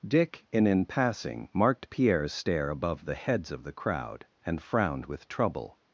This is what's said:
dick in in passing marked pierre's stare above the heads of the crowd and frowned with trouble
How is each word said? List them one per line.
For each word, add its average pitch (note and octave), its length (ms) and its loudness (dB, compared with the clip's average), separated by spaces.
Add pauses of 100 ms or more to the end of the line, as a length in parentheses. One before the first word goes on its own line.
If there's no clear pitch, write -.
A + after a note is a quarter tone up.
dick D#3 460 0
in A2 140 6
in F#2+ 220 4
passing G2+ 640 -2
marked A2+ 380 2
pierre's F2 420 2
stare D2+ 380 -2
above D2+ 340 -4
the D2 120 -4
heads A2 360 -4
of B1+ 120 -10
the D2 100 -12
crowd B1 520 -6 (200)
and E2+ 160 -4
frowned D#2 460 0
with D2 200 -10
trouble C#2 500 -4 (160)